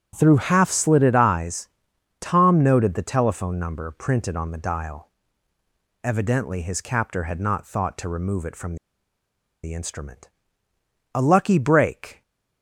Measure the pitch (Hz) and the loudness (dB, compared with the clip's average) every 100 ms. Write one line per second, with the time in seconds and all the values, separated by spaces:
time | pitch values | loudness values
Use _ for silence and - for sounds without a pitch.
0 | _ - 156 151 - 180 185 - - 156 | _ 2 6 6 4 2 2 0 2 4
1 | 131 123 117 85 85 - - _ _ _ | 4 4 4 2 -6 -10 -14 _ _ _
2 | _ _ - 175 180 170 135 127 110 87 | _ _ 0 4 4 4 4 4 2 -2
3 | - 135 117 - 90 90 85 78 80 - | -4 0 0 -2 -6 -4 -6 -8 -10 -8
4 | - 123 101 82 82 82 90 82 80 76 | -2 -2 -2 -6 -6 -8 -6 -6 -8 -12
5 | - _ _ _ _ _ _ _ _ _ | -20 _ _ _ _ _ _ _ _ _
6 | 120 110 107 127 92 92 85 87 - 123 | -4 -2 0 -2 -2 -6 -6 -8 -4 -4
7 | 110 92 82 85 104 98 - 107 90 - | -2 -6 -6 -4 -2 -4 -4 -4 -4 -6
8 | 90 85 92 98 80 - 90 82 _ _ | -8 -6 -4 -4 -6 -10 -10 -10 _ _
9 | _ _ _ _ _ _ 80 82 82 - | _ _ _ _ _ _ -10 -10 -10 -12
10 | 71 62 - _ _ _ _ _ _ _ | -14 -16 -20 _ _ _ _ _ _ _
11 | _ 139 131 190 - 180 123 156 98 - | _ -2 2 2 4 0 4 4 4 -2
12 | - - _ _ _ _ | -20 -20 _ _ _ _